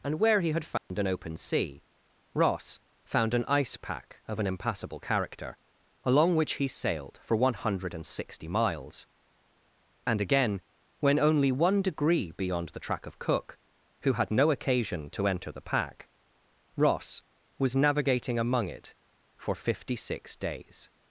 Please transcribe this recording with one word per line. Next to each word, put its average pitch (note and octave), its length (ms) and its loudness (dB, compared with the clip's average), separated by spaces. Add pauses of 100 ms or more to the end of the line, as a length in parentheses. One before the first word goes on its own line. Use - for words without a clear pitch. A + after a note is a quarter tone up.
and D3+ 160 -2
where G#3+ 220 4
he E3+ 100 0
had D#3 140 -2
found - 320 -6
an G2+ 100 0
open F2 300 -2
sea, E2 460 -2 (500)
Ross C#3+ 460 0 (240)
found A2+ 300 2
an A#2+ 140 2
ice C#3+ 300 0
pack - 500 -12
of G#2 120 -4
an G#2 80 0
impassable F#2 520 -4
character, F#2 580 -4 (460)
along D3+ 320 4
which D#3+ 180 0
he C#3 140 -2
sailed D#2+ 540 -4
for - 140 0
one A#2+ 200 2
hundred F2+ 500 -4
sixty - 420 -4
miles; E2+ 600 -2 (1000)
and A2 160 0
again, G#2+ 400 2 (380)
when C#3+ 200 4
only D3 320 4
one F3 300 2
degree D3+ 500 2
beyond F2 380 -2
the - 100 -12
track - 260 -4
of - 140 -12
Cook, - 380 -2 (440)
who C3+ 120 2
had G#2+ 180 0
no C3+ 220 4
occasion A#2 600 0
to G2+ 160 0
enter F#2 240 -2
the - 100 -12
pack, - 480 -4 (680)
Ross C3+ 480 0 (360)
was C3 160 2
navigating C3+ 600 2
among A#2 320 0
it - 260 -14 (420)
for - 180 -4
fifty - 400 -4
six - 400 -4
days. - 540 -8 (220)